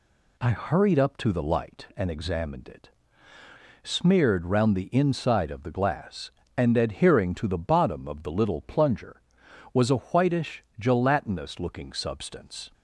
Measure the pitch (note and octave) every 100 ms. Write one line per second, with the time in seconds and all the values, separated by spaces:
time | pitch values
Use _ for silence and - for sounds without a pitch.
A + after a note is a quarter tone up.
0 | _ _ _ _ A#2+ A2 - E3 G#3 D3
1 | C#3 - A2+ F2 D2 D#2+ - - - -
2 | F#2 D#2 D#2 E2 D#2+ C2 - - - _
3 | _ _ - - - - - - - -
4 | E3+ F#3+ C3+ F#2+ E2+ G#2 A2 F#2 F#2 B2+
5 | C#3+ B2 C3 A2 D#2 C#2+ D#2 E2+ F#2+ D2
6 | - - - _ _ - A#2+ A#2 A#2 G2
7 | F3+ C3+ F2+ F2 G#2+ F2+ E2+ E3 D3 D2
8 | C2+ D2+ E2+ E2 G#2+ D#2 - - D3+ -
9 | - - _ _ - - - B2+ A#2+ C3
10 | - F3 F3+ E3+ D3+ - _ - A2 B2
11 | B2+ C#3+ - F2+ C#2+ - F2 - C#2 -
12 | D#2 D2 - - - - - _